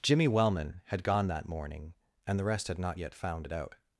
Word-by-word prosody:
Jimmy 150 Hz, +2 st, +7 dB
Wellman 95 Hz, -, +3 dB
had 100 Hz, -2 st, -3 dB
gone 100 Hz, 0 st, +3 dB
that 80 Hz, -5 st, -3 dB
morning, 80 Hz, 0 st, -8 dB, 0.3 s
and 100 Hz, 0 st, 0 dB
the -, -, -1 dB
rest 105 Hz, 0 st, 0 dB
had -, -, -4 dB
not 90 Hz, 0 st, -3 dB
yet 85 Hz, -, -7 dB
found 80 Hz, -5 st, -5 dB
it 70 Hz, -, -9 dB
out. 80 Hz, -3 st, -6 dB
90 Hz, 225 wpm, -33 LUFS, 80-100 Hz, 0.3 s, Jimmy